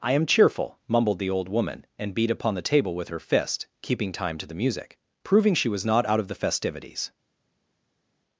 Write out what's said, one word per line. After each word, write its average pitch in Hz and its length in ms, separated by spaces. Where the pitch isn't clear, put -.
"I 123 100
am 156 120
cheerful," - 600
mumbled 110 320
the 95 100
old 95 180
woman, 92 380
and 101 160
beat 113 160
upon 107 240
the 90 60
table 101 340
with 87 140
her 82 100
fist, - 480
keeping 110 300
time 85 280
to 78 80
the 80 80
music, 107 420
proving 202 300
she - 160
was 101 160
not 110 220
out 107 120
of 98 80
the 98 80
festivities. - 760